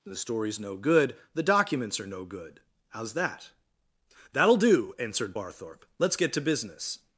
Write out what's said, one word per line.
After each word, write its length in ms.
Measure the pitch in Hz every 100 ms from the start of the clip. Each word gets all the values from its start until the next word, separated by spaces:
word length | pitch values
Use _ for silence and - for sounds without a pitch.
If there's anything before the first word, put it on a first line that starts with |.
the 100 | 101
story's 440 | 95 - 113 107 104
no 160 | 101
good, 400 | 95 123 165 135 - _
the 100 | 156
documents 560 | 160 202 196 139 110 -
are 80 | 98
no 180 | 92
good. 340 | 92 95 80 - _ _ _
How's 240 | 110 113
that?" 380 | 135 175 - - _ _ _ _ _ _ - -
"That'll 240 | 131 185 233
do!" 360 | 240 165 95 -
answered 380 | 117 - 101
Barthorpe. 520 | 104 92 - 87 76 _ _
"Let's 180 | 175 -
get 160 | 170
to 60 | 156
business." 580 | 143 147 107 78 - - _